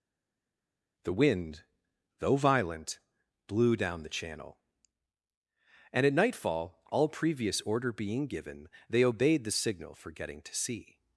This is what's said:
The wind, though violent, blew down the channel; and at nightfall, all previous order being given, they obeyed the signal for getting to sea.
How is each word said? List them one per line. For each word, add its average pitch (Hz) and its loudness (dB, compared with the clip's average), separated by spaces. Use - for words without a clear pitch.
The 90 -2
wind, 92 0
though 101 2
violent, 113 0
blew 117 4
down 87 -4
the 76 -12
channel; 76 -10
and 127 4
at 143 6
nightfall, 90 0
all 143 4
previous 135 -2
order 120 -2
being 113 -4
given, 76 -10
they 120 6
obeyed 123 4
the 104 -4
signal 82 -4
for - -14
getting 76 -10
to - -16
sea. - -8